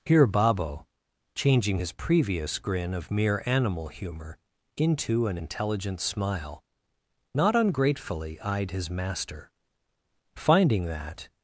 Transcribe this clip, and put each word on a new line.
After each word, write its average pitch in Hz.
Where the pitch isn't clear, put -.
Here 156
Babo, 98
changing 110
his 90
previous 98
grin 92
of 87
mere 104
animal 107
humor 80
into 143
an 92
intelligent 95
smile, 90
not 185
ungratefully 135
eyed 101
his 92
master. 90
Finding 151
that 78